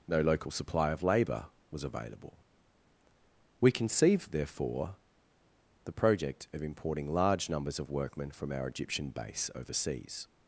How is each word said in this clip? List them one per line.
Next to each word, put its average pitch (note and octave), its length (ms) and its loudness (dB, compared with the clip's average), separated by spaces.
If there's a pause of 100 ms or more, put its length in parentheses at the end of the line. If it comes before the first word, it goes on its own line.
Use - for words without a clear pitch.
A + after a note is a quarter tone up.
No E2 140 4
local D#2 300 4
supply D#2 420 0
of D#2 120 -2
labour F2+ 440 2 (220)
was C#2+ 140 -6
available. A1+ 560 -10 (1200)
We B2 120 8
conceived, A#2+ 600 4
therefore, D2+ 640 -4 (880)
the - 80 -8
project F2 600 0
of D2+ 120 -6
importing D2+ 500 -4
large F#2 360 2
numbers D2 280 -2
of C#2+ 140 -6
workmen C#2+ 400 -4
from C#2+ 200 -8
our C2 160 -4
Egyptian C#2 420 -6
Base G#1+ 440 -8
overseas. - 760 -6 (200)